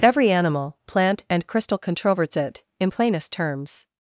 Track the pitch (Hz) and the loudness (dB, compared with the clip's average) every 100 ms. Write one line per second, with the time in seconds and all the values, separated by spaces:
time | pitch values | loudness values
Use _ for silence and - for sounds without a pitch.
0 | 226 277 233 180 175 147 139 - - 196 | 4 4 4 4 2 0 -4 -12 -4 0
1 | 185 202 _ 175 - 226 - 196 - 175 | 2 0 _ -4 -2 -4 -2 -4 -2 -2
2 | 202 185 160 160 139 - _ _ 190 - | 0 0 -2 -2 -4 -8 _ _ -4 0
3 | 233 175 - - 160 139 143 - - _ | 0 0 -4 -4 -4 -4 -10 -14 -20 _